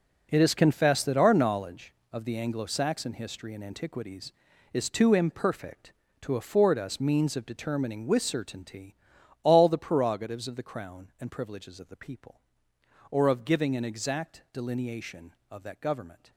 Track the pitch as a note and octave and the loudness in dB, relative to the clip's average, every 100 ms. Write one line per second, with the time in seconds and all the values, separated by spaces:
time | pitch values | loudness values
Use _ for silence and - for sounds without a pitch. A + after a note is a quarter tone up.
0 | _ _ _ D3+ D#3+ - D#3+ - D3 C3+ | _ _ _ 4 4 6 4 4 2 2
1 | - C3+ G3 G#3 A#2 G2+ F#2 F2 - _ | 0 4 6 6 4 0 -6 -16 -20 _
2 | _ A#2 A2+ A2+ A#2 A2+ G#2 - C#3+ D#3+ | _ -10 -6 -4 -4 -6 -6 -4 -4 -4
3 | B2+ G#2 A2 - A2+ G#2+ G2+ G2 E3 B2 | -8 -8 -12 -12 -12 -12 -12 -10 -10 -8
4 | G#2+ F#2+ - _ _ _ _ B2+ - - | -10 -12 -16 _ _ _ _ -6 -4 4
5 | A3+ G3 E3+ - G3 - E2+ - - _ | 6 6 4 0 -2 -2 -12 -16 -20 _
6 | _ _ - B2 - G#3 G3+ C3+ G2 - | _ _ -4 -4 0 4 6 4 -2 -2
7 | C#3 D3 D3+ C3+ A2+ A#2 - D3 B2+ G#2+ | 0 2 2 -2 -8 -10 -6 -4 -4 -6
8 | A#2 A#3 - C3+ G2 F#2+ F#2 G2 G2 _ | 0 0 0 -6 -8 -14 -16 -18 -18 _
9 | _ _ _ _ D3 E3 E3+ D#3+ - D3+ | _ _ _ _ 6 8 8 2 0 2
10 | A#2+ G#2 A2+ A#2 B2 B2 - A#2+ F#2+ F2+ | 2 0 -6 -8 -8 -10 -10 -10 -12 -14
11 | G2 _ B2 - A2 G2+ - F2+ F2+ F#2+ | -20 _ -12 -8 -10 -10 -14 -18 -18 -18
12 | - B2+ - - _ _ _ _ _ _ | -16 -16 -18 -20 _ _ _ _ _ _
13 | _ C#3 C#3 B2 A#2 D#3+ D3 B2+ A#2 A2 | _ 4 4 4 0 2 2 0 -4 -6
14 | C3+ C#3+ E3 - _ - A#2+ B2 B2 A#2 | -6 -6 -8 -16 _ -10 -6 -6 -6 -8
15 | - F2 E2+ _ _ G2+ G2 - D3+ C#3 | -12 -16 -20 _ _ -16 -14 -8 -4 -4
16 | F2 F2 _ | -8 -20 _